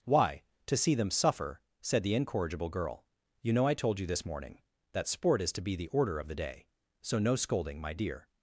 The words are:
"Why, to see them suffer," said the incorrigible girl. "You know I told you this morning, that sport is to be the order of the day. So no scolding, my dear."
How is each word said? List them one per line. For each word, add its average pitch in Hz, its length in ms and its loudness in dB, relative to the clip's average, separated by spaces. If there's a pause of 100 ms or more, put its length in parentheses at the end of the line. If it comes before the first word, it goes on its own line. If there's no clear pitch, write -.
"Why, 120 360 2 (240)
to - 100 0
see 147 200 4
them 101 160 2
suffer," 71 500 0 (200)
said 120 200 2
the 101 140 2
incorrigible 85 540 0
girl. 80 360 -4 (380)
"You 113 100 2
know 127 140 4
I 147 80 2
told 107 240 0
you 95 80 -4
this 85 180 -2
morning, 73 360 -8 (320)
that 92 140 -2
sport 147 340 2
is 85 120 0
to - 80 -4
be 95 140 -2
the 85 140 -6
order 110 300 0
of 73 80 -8
the 78 80 -6
day. 69 320 -8 (340)
So - 180 -2
no 117 160 2
scolding, 82 460 -2
my 78 120 -6
dear." 80 360 -6 (140)